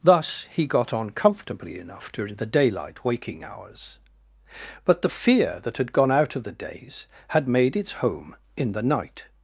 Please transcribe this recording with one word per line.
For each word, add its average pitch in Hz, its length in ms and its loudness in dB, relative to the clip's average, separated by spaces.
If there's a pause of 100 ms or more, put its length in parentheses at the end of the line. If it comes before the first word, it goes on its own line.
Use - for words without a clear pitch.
Thus 165 460 4
he 160 160 0
got 123 280 0
on 110 180 -4
comfortably 104 640 0
enough 87 340 -16
during 104 240 -6
the 110 100 -4
daylight 110 600 0
waking 107 380 -4
hours. - 540 -18 (840)
But 175 180 4
the - 80 0
fear 156 540 2
that 113 140 -6
had 123 160 -2
gone 135 180 4
out 143 240 2
of 123 100 -6
the 101 80 -10
days - 540 -14 (240)
had 147 180 2
made 127 280 2
its 208 180 -4
home 76 420 -4 (200)
in 120 160 -2
the 107 100 -4
night. 123 440 -4 (180)